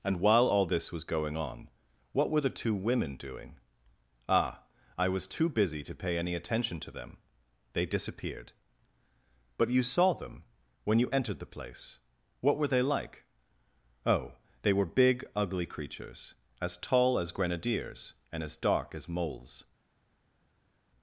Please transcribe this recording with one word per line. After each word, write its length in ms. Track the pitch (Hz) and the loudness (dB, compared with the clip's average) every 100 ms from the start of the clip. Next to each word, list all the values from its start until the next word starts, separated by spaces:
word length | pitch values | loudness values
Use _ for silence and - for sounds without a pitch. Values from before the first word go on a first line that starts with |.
"And 160 | 98 90 | -2 2
while 280 | 101 117 123 | 6 6 6
all 200 | 101 92 | 4 2
this 260 | 87 - | 0 0
was 120 | 82 | -6
going 320 | - 82 76 78 | -2 -2 0 -2
on 320 | 71 58 55 _ _ _ _ | -4 -8 -16 _ _ _ _
what 180 | 127 147 | -2 2
were 100 | 151 | 2
the 160 | 135 - | 0 -2
two 180 | 117 | -2
women 440 | 104 101 127 78 67 | 0 0 0 -2 -6
doing?" 420 | 67 62 60 - _ _ _ _ _ _ - | -10 -10 -12 -18 _ _ _ _ _ _ 0
"Ah! 340 | 92 73 - _ _ _ - | 2 2 -6 _ _ _ -2
I 140 | 92 | 0
was 180 | 92 - | 0 -4
too 220 | - 165 | 0 0
busy 320 | 113 95 76 | 4 2 0
to 200 | 71 80 | -8 -6
pay 140 | 90 85 | -2 0
any 180 | 87 | 0
attention 460 | 87 - 117 - 82 | -2 -2 -2 -2 -6
to 120 | - | -8
them. 260 | 67 62 - _ _ _ _ _ | -10 -12 -16 _ _ _ _ _
They 100 | 90 | -4
disappeared!" 720 | 87 98 - - 87 60 60 _ _ _ _ _ _ _ _ _ _ - | 0 -2 -4 -6 -8 -8 -14 _ _ _ _ _ _ _ _ _ _ 0
"But 100 | 117 | 2
you 140 | 127 | 4
saw 320 | 120 - 185 | 2 4 4
them 320 | - 62 58 - _ _ _ | 2 -8 -12 -20 _ _ _
when 160 | - 113 | 2 4
you 100 | 120 | 4
entered 300 | 135 113 85 | 0 -2 -6
the 140 | - | -8
place 440 | - 62 62 - - _ _ _ _ | -10 -10 -10 -14 -14 _ _ _ _
what 160 | 131 143 | 0 2
were 120 | 147 | 2
they 140 | 127 | 2
like?" 440 | 131 127 60 - _ _ _ _ _ _ _ _ 120 | 2 -2 -4 -16 _ _ _ _ _ _ _ _ 2
"Oh! 320 | 90 64 - _ _ | 2 0 -14 _ _
they 100 | 107 | 2
were 140 | 98 90 | 4 4
big, 440 | - 127 123 - 104 | 4 4 4 -4 -2
ugly 300 | 101 90 87 | -2 -2 -4
creatures, 680 | - 71 - 58 - - - _ _ | -6 -8 -10 -12 -12 -16 -18 _ _
as 160 | 90 - | -6 -6
tall 400 | - 127 127 120 | 2 4 4 2
as 120 | 85 | 0
grenadiers, 840 | - 87 87 120 101 58 55 - - _ | -2 -2 0 0 -2 -4 -8 -10 -10 _
and 100 | 80 | -6
as 140 | 78 - | -6 -2
dark 380 | 107 90 64 | 2 2 0
as 120 | 80 82 | -10 -6
moles!" 600 | 87 82 60 62 - - _ _ _ _ _ _ _ _ _ _ _ _ _ | -4 -4 -6 -10 -12 -12 _ _ _ _ _ _ _ _ _ _ _ _ _